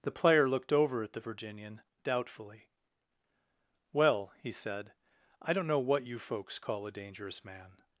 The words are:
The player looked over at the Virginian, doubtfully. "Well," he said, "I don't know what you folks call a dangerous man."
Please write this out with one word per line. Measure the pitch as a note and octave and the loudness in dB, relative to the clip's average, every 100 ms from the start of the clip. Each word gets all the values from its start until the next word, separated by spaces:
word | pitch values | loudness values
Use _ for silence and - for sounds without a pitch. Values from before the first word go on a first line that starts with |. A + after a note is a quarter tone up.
The | - | -6
player | - E3+ D#3+ C3+ | 4 6 8 6
looked | C3 - | 0 2
over | D3 D3+ B2 | 4 4 0
at | A2 | -6
the | A#2 | -8
Virginian, | A2+ G#2+ A2 G#2 G#2+ G#2+ _ _ | -10 -10 -12 -12 -14 -16 _ _
doubtfully. | - B2 B2 - G#2 G#2+ _ _ _ _ _ _ _ _ _ _ _ _ _ | -2 -2 -2 -12 -18 -18 _ _ _ _ _ _ _ _ _ _ _ _ _
"Well," | C#3+ D3+ G#2+ G2 _ | 4 4 4 -4 _
he | B2 | -10
said, | - A2 G2+ G#2 _ _ _ _ _ | -8 -8 -8 -12 _ _ _ _ _
"I | - | -4
don't | F3+ E3 | -2 0
know | D3 | 0
what | B2+ C#3+ | 2 0
you | B2 A#2+ | 0 -12
folks | - A2 - - | -6 -6 -6 -10
call | - G#2+ G#2 | -6 -6 -6
a | |
dangerous | G2+ G2+ G2 G2 F#2 | -10 -14 -12 -12 -12
man." | G2 F#2+ F#2 F#2+ _ _ | -14 -18 -20 _ _ _